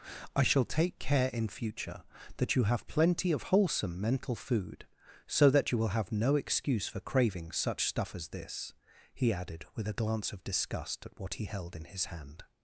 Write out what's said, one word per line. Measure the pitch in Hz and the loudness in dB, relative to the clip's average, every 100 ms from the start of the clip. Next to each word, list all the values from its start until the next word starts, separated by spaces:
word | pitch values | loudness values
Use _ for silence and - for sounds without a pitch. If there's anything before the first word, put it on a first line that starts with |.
| - - - | -14 -12 -4
I | - | 2
shall | 131 139 | 4 4
take | 120 - 175 - | 2 2 0 0
care | - 139 131 | 2 4 4
in | 113 113 | 0 -2
future | - 113 - - - - - - - | -2 -6 -4 -8 -8 -12 -18 -14 -4
that | 123 | 0
you | 131 | 4
have | 104 117 - | 4 2 0
plenty | 151 170 170 180 | 4 4 4 0
of | 156 - | 0 4
wholesome | 196 196 - 92 87 | 4 4 0 -2 -2
mental | 110 135 - | 0 0 0
food, | 117 - 117 90 - - _ - - - | -6 0 0 0 -10 -16 _ -20 -20 -6
so | - 143 | 6 8
that | 139 - | 8 2
you | 113 | 0
will | 110 | 0
have | 113 104 | 0 0
no | 104 117 | 0 2
excuse | 147 - - - 117 - | 2 0 -4 0 0 -2
for | 95 | -8
craving | - 131 120 92 82 | 0 2 2 0 -6
such | - 123 107 - | -4 -4 -2 -2
stuff | - 101 92 | -2 -4 -6
as | - | -8
this," | 92 - - - - _ - - | -10 -8 -10 -12 -14 _ -20 -20
he | - 123 | 0 0
added, | 90 92 85 - - | 0 -4 -8 -8 -6
with | 104 | -4
a | |
glance | 101 110 110 - | -2 -2 -2 -4
of | 101 | -8
disgust | - - - 87 - - - | -4 -4 -4 -6 -6 -10 -12
at | - | -10
what | 95 | -8
he | - 98 | -6 -6
held | 101 87 85 | -4 -6 -10
in | 80 | -10
his | 92 - | -8 -6
hand. | 85 71 78 - _ | -8 -10 -14 -20 _